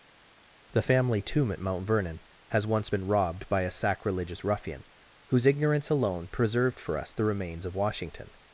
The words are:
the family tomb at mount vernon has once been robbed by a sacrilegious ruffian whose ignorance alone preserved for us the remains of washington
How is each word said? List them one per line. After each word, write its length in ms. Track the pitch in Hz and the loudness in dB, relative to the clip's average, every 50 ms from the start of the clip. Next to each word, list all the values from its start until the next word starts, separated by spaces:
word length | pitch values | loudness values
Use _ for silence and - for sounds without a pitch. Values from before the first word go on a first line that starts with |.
| _ - - - - - - - - - - - - - | _ -20 -20 -20 -20 -20 -20 -20 -20 -20 -20 -20 -20 -2
the 100 | - 120 | -2 -2
family 420 | - - 131 127 127 123 117 101 - | 2 4 4 4 4 2 0 0 0
tomb 280 | - - 151 139 110 | 0 0 2 2 2
at 80 | 90 - | 0 -2
mount 280 | 92 95 92 90 95 | -2 -2 -2 -2 0
vernon 340 | 104 110 110 95 85 80 78 - - - - - - | 2 2 2 2 -2 -8 -10 -14 -20 -20 -20 -10 0
has 180 | - 107 101 | 0 0 2
once 240 | 107 110 107 101 | 2 0 0 0
been 200 | - - 98 95 | 0 -2 -2 0
robbed 400 | 95 104 104 95 85 82 95 - - | 2 2 2 2 2 -2 -6 -4 -2
by 100 | 101 95 | 0 0
a 100 | 92 90 | 0 0
sacrilegious 720 | - - - 104 92 - - 107 92 92 87 85 87 - | -2 0 0 0 0 0 -2 -2 -2 -2 -4 -4 -6 -4
ruffian 420 | - 101 104 - - - 73 65 - - - - - - - - - | 0 0 0 0 -2 -8 -10 -10 -12 -18 -20 -20 -20 -20 -20 -20 -4
whose 180 | - 131 127 117 | 2 2 6 6
ignorance 460 | 135 143 143 151 151 151 147 - - | 4 4 4 2 2 2 0 0 0
alone 360 | 156 143 120 101 90 87 85 | 0 2 2 0 0 -4 -6
preserved 520 | - - - 120 107 110 120 127 127 123 - | -8 -2 0 0 2 2 2 0 0 -2 -4
for 180 | - - 80 | -6 -4 -4
us 160 | 71 - - | -4 -4 -6
the 120 | - - 110 | -2 0 0
remains 420 | 107 104 98 95 87 82 82 92 | 0 0 -2 -4 -6 -6 -6 -8
of 80 | 90 90 | -6 -2
washington 560 | 95 101 107 - - 92 80 - - - - - - - - | 0 -2 0 -2 -4 -8 -8 -10 -12 -16 -16 -18 -20 -20 -20